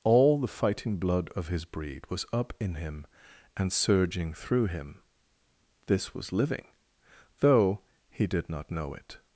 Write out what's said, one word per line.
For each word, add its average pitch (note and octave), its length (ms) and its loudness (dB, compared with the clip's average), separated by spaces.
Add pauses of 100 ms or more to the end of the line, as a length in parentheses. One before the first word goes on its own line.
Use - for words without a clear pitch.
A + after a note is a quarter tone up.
All C3+ 360 6
the C3 80 -2
fighting G#2+ 500 -2
blood F2+ 320 0
of E2+ 180 -6
his E2 180 -4
breed D2 440 -10
was - 240 -6
up A#2+ 260 -4
in F#2 160 -4
him D2+ 300 -8 (500)
and F#2 160 0
surging F2+ 640 2
through A#2+ 320 0
him. E2+ 380 -8 (800)
This - 280 0
was - 200 -8
living, B2+ 340 -2 (720)
though A2 420 4 (280)
he - 180 -2
did F2 220 -4
not D2+ 220 -8
know D#2 220 -6
it. - 260 -18 (160)